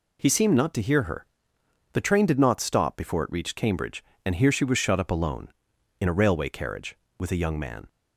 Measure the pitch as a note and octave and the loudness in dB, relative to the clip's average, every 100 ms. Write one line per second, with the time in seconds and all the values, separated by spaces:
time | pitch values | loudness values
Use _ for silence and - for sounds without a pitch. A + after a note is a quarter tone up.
0 | _ _ C#3+ - G#3+ C3 D#3+ - G2+ D3 | _ _ 0 2 4 4 2 -4 0 0
1 | F2+ C2 _ _ _ _ _ _ _ - | 0 -10 _ _ _ _ _ _ _ -4
2 | - G3+ G3 C3+ C3 A2 - A2+ D#2 - | 2 2 4 4 4 2 0 0 0 -4
3 | - E2 D2 E2+ - - A#2 F2+ A1+ - | -4 -4 -2 -4 -6 -4 -2 -2 -4 -10
4 | _ _ F#2+ E2+ C3+ C3+ C3+ B2+ - F#2 | _ _ -6 2 2 2 0 0 0 0
5 | F2+ E2 E2 A#1+ G1+ _ _ _ _ _ | 0 -2 -2 -4 -12 _ _ _ _ _
6 | F2+ E2+ G#2 D#2+ C#2+ - B1+ G1+ - - | 0 4 2 2 -4 -6 -8 -8 -12 -18
7 | _ _ F2+ F2+ E2 D#2 C2+ A1 G1+ _ | _ _ -4 -2 -2 -2 -6 -10 -18 _
8 | _ | _